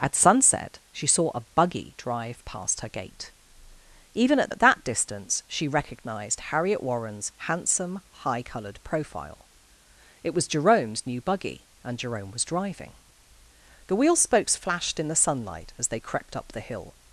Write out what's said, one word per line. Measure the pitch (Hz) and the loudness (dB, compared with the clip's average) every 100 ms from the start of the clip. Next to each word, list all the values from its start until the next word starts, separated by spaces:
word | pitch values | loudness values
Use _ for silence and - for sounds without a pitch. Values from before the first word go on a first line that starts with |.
At | 135 | 0
sunset | - 175 247 - - - - _ | 6 6 8 6 4 -6 -16 _
she | - | -4
saw | 147 - 160 | 2 2 2
a | 120 - | -2 0
buggy | - 175 120 - | 4 4 0 -10
drive | - 127 120 117 120 | -10 -6 -4 -6 -12
past | - 104 92 - | -12 -4 -2 -2
her | 117 | -2
gate. | - 95 - - - _ - - - - - - | -10 -12 -14 -16 -16 _ -20 -20 -20 -20 -20 -8
Even | - 254 285 | 2 4 4
at | - | 2
at | - | 4
that | 240 - | 4 4
distance | - 113 - 101 95 - - | -2 -4 -4 -6 -6 -6 -4
she | - 151 | -4 0
recognized | 147 - 123 120 107 104 - - | 0 -2 -12 -8 -8 -6 -6 -2
Harriet | 151 180 208 | 0 0 0
Warren's | 131 120 113 104 - - | 0 -2 -4 -8 -10 -8
handsome, | - 170 - - 180 190 - | -4 -2 0 0 -2 -8 -12
high | - 143 120 | -6 -2 -2
coloured | 123 123 104 101 | -4 -10 -10 -12
profile. | - 156 151 85 73 - - _ _ _ _ _ - - | -4 -4 -4 -10 -12 -16 -20 _ _ _ _ _ -20 -8
It | 165 | -4
was | 160 - | -2 0
Jerome's | 156 165 226 113 110 | 2 6 4 4 -6
new | - 123 | -6 -4
buggy | 185 190 - 65 _ - | -2 -2 -4 -10 _ -14
and | 123 120 | -10 -8
Jerome | 123 113 95 | -6 -6 -8
was | 117 | -6
driving. | - 170 196 160 - - - _ _ - - - - - | -4 -2 -4 -8 -14 -18 -20 _ _ -20 -20 -20 -20 -20
The | - | -2
wheel | 196 294 | 4 6
spokes | 339 - 240 156 | 4 4 4 4
flashed | - - 175 - - | -2 -2 -4 -4 -4
in | 156 | -2
the | |
sunlight | 160 - 139 104 82 - - | 2 2 0 -4 -10 -14 -6
as | 117 | -4
they | 113 | -4
crept | - - - | -4 -6 -6
up | - - | -10 -8
the | 110 | -12
hill. | - 110 78 - - | -8 -10 -10 -18 -20